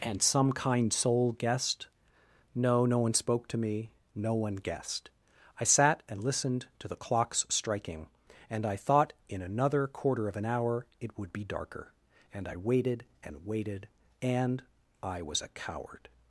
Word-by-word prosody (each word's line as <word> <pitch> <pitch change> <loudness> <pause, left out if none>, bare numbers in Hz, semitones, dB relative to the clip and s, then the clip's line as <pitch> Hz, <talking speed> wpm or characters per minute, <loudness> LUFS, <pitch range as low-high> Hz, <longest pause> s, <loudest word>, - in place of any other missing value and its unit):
And 105 -5 -4
some 135 -1 +6
kind 120 -3 +1
soul 120 0 +4
guessed?"" 120 +2 0 0.7
No, 120 0 +4
no; 120 0 +3
one 115 -1 +2
spoke 120 +1 +2
to - - -3
me, 110 0 -3 0.2
no 110 +2 -1
one 110 -2 -1
guessed. 95 - -6 0.5
I - - -3
sat 145 +3 +7
and 105 -1 -8
listened 130 -1 -1
to - - -10
the - - -8
clocks - - +1
striking, 95 -8 -2 0.4
and 110 0 -4
I 100 -3 -1
thought 140 +9 +4 0.2
in 100 -2 -7
another 135 +9 +1
quarter 130 -5 -1
of 100 - -6
an 105 0 -4
hour 120 +1 0
it 115 -3 -10
would 100 -4 -9
be 105 - -7
darker, 100 - -9 0.4
and 100 -2 -9
I 90 - -8
waited 120 +4 0 0.2
and 75 +3 -14
waited, 105 -1 -5 0.3
and, 125 0 0 0.4
I 90 -2 -5
was 75 -3 -1
a - - -11
coward. - - -11
115 Hz, 165 wpm, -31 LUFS, 105-125 Hz, 0.7 s, sat